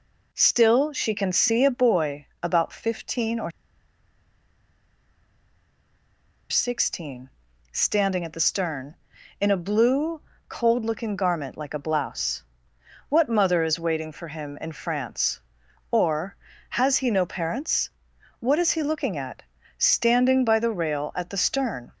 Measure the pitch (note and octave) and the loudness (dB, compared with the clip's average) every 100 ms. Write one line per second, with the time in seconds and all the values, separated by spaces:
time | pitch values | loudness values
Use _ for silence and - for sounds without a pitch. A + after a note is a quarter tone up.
0 | _ _ _ - - - A3+ A#3+ D4+ C#4+ | _ _ _ -2 0 6 6 6 2 -2
1 | - G#3+ G3 F3+ - A#3 C#4 B3 B3+ F#3 | -4 -2 0 0 2 4 2 4 4 4
2 | D3+ D3 - _ E3 E3+ - - A3+ A3+ | 0 -4 -14 _ 0 2 2 -2 -4 -4
3 | - - A3+ A#3 E3 - _ _ _ _ | -6 -2 -2 -2 -4 -8 _ _ _ _
4 | _ _ _ _ _ _ _ _ _ _ | _ _ _ _ _ _ _ _ _ _
5 | _ _ _ _ _ _ _ _ _ _ | _ _ _ _ _ _ _ _ _ _
6 | _ _ _ _ _ - - A#3+ - - | _ _ _ _ _ -4 -2 -2 -4 -4
7 | D#3 B2 C3 _ _ _ _ - - G#3 | -10 -10 -14 _ _ _ _ -6 -2 0
8 | G3 F#3 E3+ D#3+ - - F3 C#3+ C3+ - | 0 0 -4 -4 -2 0 -2 -4 -8 -14
9 | _ - - _ G3+ F#3+ E3+ G#3 A#3+ C4+ | _ -20 -20 _ 0 0 0 4 4 4
10 | D#4 D#4+ - _ _ - A#3 A#3 A3 A3 | 0 -6 -12 _ _ 0 2 2 -2 -4
11 | A3 G3 F3+ E3+ C#3 G2+ D3 D3 D#3 D#3 | -4 0 0 0 -4 -6 -6 -4 0 0
12 | A#2+ - - - _ _ _ _ - - | 0 -6 -6 -6 _ _ _ _ -20 -20
13 | _ D#4 C#4 A3 F#3+ F3 D#3+ D#3+ E3 D#3+ | _ 2 4 2 4 2 0 0 -2 -2
14 | D#3 - D#3 D#3 D3 C#3+ E3 D#3 - D3+ | -4 -10 -10 -8 -8 -6 -8 -6 -4 -4
15 | B2 - - - _ _ _ _ _ A#3 | -4 -4 -6 -6 _ _ _ _ _ 2
16 | E3+ D#3 F#3+ - - - _ - C4+ C4 | 2 0 -4 -12 -20 -20 _ 0 0 2
17 | B3+ G3+ F3+ - E3 A3 D#4+ - - _ | 0 2 0 -2 -4 -4 -4 -4 -6 _
18 | _ _ - _ A#3 D4+ E4+ D#4+ D4 D#4 | _ _ -20 _ 0 2 0 0 -2 -2
19 | A#3+ D#3+ C3 - _ _ _ _ - - | -2 -4 -6 -10 _ _ _ _ -2 2
20 | A#3 A#3+ B3+ C4 A#3 A3 A#3 G3 D#3+ D3 | 2 4 4 4 4 2 2 0 -2 0
21 | D3 - F3 F#3+ - C4+ C4 C3+ A#2+ _ | -2 -4 -6 -4 -2 -2 -2 -4 -10 _